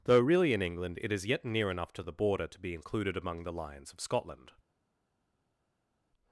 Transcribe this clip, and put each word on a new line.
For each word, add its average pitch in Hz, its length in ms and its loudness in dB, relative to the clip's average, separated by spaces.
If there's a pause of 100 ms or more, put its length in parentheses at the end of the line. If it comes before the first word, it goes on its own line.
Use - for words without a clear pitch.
Though 123 140 8
really 151 340 6
in 98 100 2
England, 87 380 -4
it 113 100 -4
is 98 160 -2
yet - 180 -2
near 110 240 0
enough 90 240 -4
to 95 100 -10
the 85 80 -8
border 92 360 0
to - 120 -16
be 90 140 -6
included 95 420 -4
among 85 280 -6
the 85 100 -8
Lions 73 400 -10
of - 60 -20
Scotland. - 540 -6 (1800)